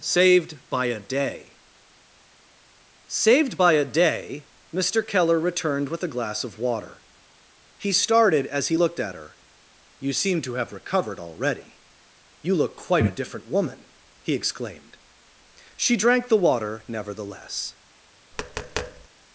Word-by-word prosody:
Saved 180 -3 +5
by 130 - 0
a 120 -2 -2
day! 135 +7 -4 1.5
Saved 250 +1 +4
by 175 -3 +7
a 150 -1 +4
day!" 150 -1 0 0.3
Mister 185 +5 +1
Keller 180 -6 +3
returned 155 -5 -1
with 165 +2 -6
a 170 -7 -4
glass 115 -4 -3
of 115 -4 -9
water. 120 -2 -4 0.8
He 200 - -3
started 200 -7 +5
as 140 +1 -1
he 165 - +2
looked 170 0 +1
at 100 -6 -4
her. 75 -2 -16 0.6
"You 135 0 -3
seem 170 +3 +1
to 125 -2 -5
have 125 -1 -3
recovered - - -3
already 85 -2 -5 0.6
you 185 +4 0
look - - 0
quite - - +2
a - - -5
different - - -8
woman!" - - -2 0.4
he - - -2
exclaimed. - - -4 0.8
She 245 - +4
drank 245 +3 +4
the 220 -5 +4
water 110 -7 +1
nevertheless. 105 -2 -7
155 Hz, 130 wpm, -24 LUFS, 120-185 Hz, 1.5 s, by